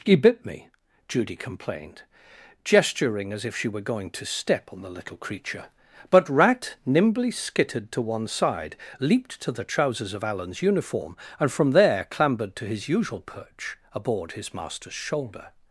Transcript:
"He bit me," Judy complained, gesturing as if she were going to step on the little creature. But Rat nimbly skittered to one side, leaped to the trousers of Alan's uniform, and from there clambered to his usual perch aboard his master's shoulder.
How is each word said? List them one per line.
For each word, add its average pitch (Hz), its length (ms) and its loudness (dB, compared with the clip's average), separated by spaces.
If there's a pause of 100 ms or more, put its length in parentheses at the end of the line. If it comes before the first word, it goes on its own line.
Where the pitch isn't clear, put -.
"He 196 120 8
bit 220 280 4
me," - 280 -12 (360)
Judy 101 280 -2
complained, 80 640 -10 (640)
gesturing 110 680 2
as 104 140 -8
if 110 100 -6
she - 120 -4
were 101 180 -6
going 104 240 -4
to - 160 -12
step - 460 -2
on 92 100 -14
the 92 80 -12
little 90 280 -14
creature. - 540 -10 (380)
But 185 200 8
Rat 185 560 4
nimbly 214 460 4
skittered - 600 -2
to 127 100 -2
one 110 280 -4
side, 87 480 -2 (220)
leaped 202 420 0
to - 100 -4
the 117 140 -8
trousers 113 480 -2
of 104 100 -6
Alan's 92 380 -6
uniform, 127 560 0 (220)
and 143 120 2
from 143 200 2
there 139 340 6
clambered 117 520 0
to - 80 -10
his 104 220 -6
usual 151 340 -2
perch - 580 -14 (160)
aboard 104 380 -4
his - 200 -12
master's - 400 -10
shoulder. - 600 -8 (180)